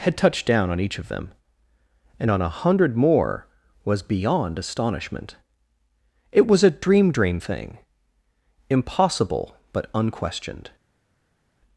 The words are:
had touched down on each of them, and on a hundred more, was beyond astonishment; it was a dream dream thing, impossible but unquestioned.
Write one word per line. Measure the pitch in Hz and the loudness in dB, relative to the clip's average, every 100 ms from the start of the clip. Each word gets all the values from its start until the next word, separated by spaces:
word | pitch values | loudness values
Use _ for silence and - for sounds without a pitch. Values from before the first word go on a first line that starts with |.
had | 185 160 | -2 2
touched | 185 - - | 0 0 0
down | 117 92 | 0 0
on | 87 | -2
each | 98 - | -4 -6
of | - | -8
them, | 50 92 _ _ _ _ _ _ _ _ _ | -10 -10 _ _ _ _ _ _ _ _ _
and | 113 | 0
on | 98 | 0
a | 85 - | -2 -2
hundred | 170 190 170 113 | 0 2 2 2
more, | 151 147 64 50 - _ _ _ | 4 4 2 -6 -12 _ _ _
was | - 104 | -2 -2
beyond | - 101 104 175 92 82 | -2 -2 0 0 -2 -6
astonishment; | 90 - 113 82 - - - - _ _ _ _ _ _ _ _ _ | -8 -4 -2 -4 -8 -12 -12 -20 _ _ _ _ _ _ _ _ _
it | - 233 | 2 4
was | 190 | 6
a | 196 | 4
dream | 139 180 202 190 | 2 2 4 4
dream | 131 92 87 | 2 0 0
thing, | - 71 - - _ _ _ _ _ _ _ _ _ | -6 -8 -8 -16 _ _ _ _ _ _ _ _ _
impossible | 131 - - 185 - 101 60 - _ _ | -2 -2 0 0 2 -2 -2 -8 _ _
but | - - 107 | -8 -4 -2
unquestioned. | 110 - 85 - - - - _ _ _ _ _ _ _ _ _ _ | -2 -4 -8 -8 -12 -14 -18 _ _ _ _ _ _ _ _ _ _